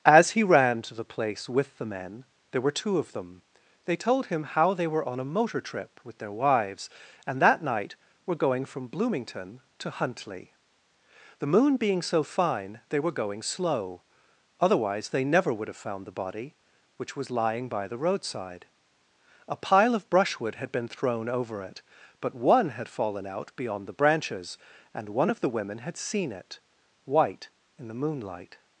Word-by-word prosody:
As 160 +3 +11
he 225 - +3
ran 130 - +6
to 115 - -11
the 115 0 -8
place 105 -4 -5
with 135 +1 -1
the - - -7
men, 100 +3 -10 0.3
there 130 - 0
were 145 - +2
two 200 +4 -1
of - - -2
them, 90 -1 -11 0.4
they 175 - +1
told 245 +8 +1
him 165 -4 -2
how 160 +6 +3
they 175 -4 -1
were 155 0 -1
on 125 - -4
a 130 - -5
motor 215 - -1
trip - - -9
with 115 -2 -16
their 105 -2 -9
wives 105 -5 +1 0.4
and - - -4
that - - +8
night - - -3 0.3
were 180 - -1
going 130 -4 +1
from 135 -2 -10
Bloomington 125 - -4 0.2
to - - -6
Huntley. - - -7 0.9
The 145 - -4
moon 260 - +6
being 200 -7 +1
so 165 -1 +2
fine 130 - -1
they 150 - +1
were 170 +4 0
going 105 -7 -4
slow, 135 - -2 0.6
otherwise 100 +1 +2
they 130 - 0
never 165 +6 +4
would 110 -1 -6
have - - -11
found 95 -3 -9
the - - -12
body, 105 +9 -8 0.4
which - - -9
was 135 -2 -6
lying 115 +1 -1
by 100 -4 -4
the 120 - -8
roadside. 130 - -3 0.8
A - - -4
pile 200 +5 +6
of 215 -6 -3
brushwood 175 - +2
had 130 - -8
been 120 - -3
thrown 115 -1 -2
over 120 -4 -3
it, 95 - -13 0.4
but - - -4
one - - +5
had - - -9
fallen 100 -2 -4
out 95 - -9
beyond 100 -7 -6
the - - -14
branches 145 - +2 0.4
and 105 - -8
one 115 - +2
of 235 - -2
the - - +1
women 105 -3 -5
had 175 +8 -9
seen 195 - -2
it, - - -13 0.5
white - - +2 0.3
in - - -14
the 110 - -12
moonlight. 120 - -6
130 Hz, 185 wpm, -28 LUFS, 105-170 Hz, 0.9 s, As